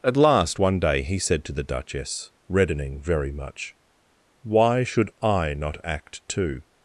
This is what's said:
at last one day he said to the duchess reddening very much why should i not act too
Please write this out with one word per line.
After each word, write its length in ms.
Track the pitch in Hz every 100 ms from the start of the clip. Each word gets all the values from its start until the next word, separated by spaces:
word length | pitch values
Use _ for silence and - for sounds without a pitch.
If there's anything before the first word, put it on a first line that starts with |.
at 140 | 131 131
last 420 | 151 127 85 -
one 220 | 95 95
day 220 | 80 71
he 180 | 69 95
said 240 | - 80 -
to 60 |
the 120 | 73
duchess 680 | 69 64 - 69 62 - - _ -
reddening 540 | 92 90 76 69 69
very 300 | 73 80 69
much 440 | 71 69 - - _ _ _ _ _ _ _
why 400 | 110 110 117 123
should 260 | 123 - 101 _
i 320 | 110 98 78
not 240 | 71 76 76
act 420 | 85 73 _ - -
too 340 | - 85 65 _ _